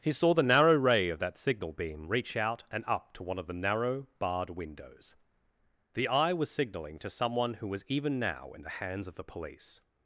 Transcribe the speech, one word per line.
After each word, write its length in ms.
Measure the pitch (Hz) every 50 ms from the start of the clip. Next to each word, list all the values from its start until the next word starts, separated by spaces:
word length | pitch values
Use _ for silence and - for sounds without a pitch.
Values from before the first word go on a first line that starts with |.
He 100 | - 156
saw 220 | 143 - 170 170 165
the 100 | 165 143
narrow 300 | 123 123 139 151 165 160
ray 360 | 147 131 127 120 107 92 87
of 100 | 82 78
that 180 | 90 90 -
signal 360 | - - 151 123 101 92 80 78
beam 340 | - 87 80 76 76 78
reach 280 | 80 104 127 120 - -
out 280 | 117 107 110 117 - - _
and 120 | - 107 -
up 260 | - 113 92 - _ -
to 100 | - 92
one 140 | 87 92
of 80 | 92 87
the 80 | 85 90
narrow, 540 | 90 92 98 104 110 120 123 131 135 135 _ _
barred 320 | _ 101 90 90 90 90 -
windows. 680 | 87 87 85 78 76 - 69 64 62 - - - - _ _ _ _ _ _ _ _ _ _ _ _ _ _ _ _
The 140 | - 123
Eye 260 | 117 127 139 156 170 180
was 160 | 170 151 -
signaling 480 | - - 143 113 92 87 78 76 78 78
to 100 | - 101
someone 460 | - - 120 117 120 120 120 120 117
who 120 | 104 113
was 180 | 98 98 98 -
even 300 | - 135 143 139 151 139
now 340 | 127 117 98 78 64 65 65 -
in 100 | - -
the 180 | - - -
hands 260 | 101 92 92 101 98
of 80 | 90 85
the 80 | - 87
police! 580 | - - 87 82 73 71 - - - - - _ _ _ _ _